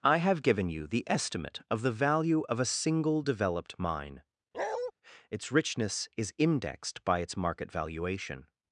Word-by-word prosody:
I 150 Hz, +3 st, +8 dB
have 180 Hz, -1 st, +3 dB
given 100 Hz, -7 st, +4 dB
you 80 Hz, -2 st, -6 dB
the -, -, 0 dB
estimate -, -, -1 dB
of 115 Hz, +1 st, -1 dB
the 130 Hz, -, +3 dB
value 155 Hz, +6 st, +3 dB
of 120 Hz, -, 0 dB
a 130 Hz, -, +3 dB
single 155 Hz, +7 st, +2 dB
developed 105 Hz, -, -1 dB
mine. 75 Hz, -6 st, -4 dB, 1.1 s
Its -, -, -7 dB
richness 115 Hz, -10 st, +2 dB
is 105 Hz, -4 st, -3 dB
indexed 155 Hz, -3 st, 0 dB
by 90 Hz, -1 st, +3 dB
its 85 Hz, -, -5 dB
market 85 Hz, -4 st, -2 dB
valuation. 80 Hz, -2 st, -5 dB
110 Hz, 150 wpm, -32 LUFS, -, 1.1 s, I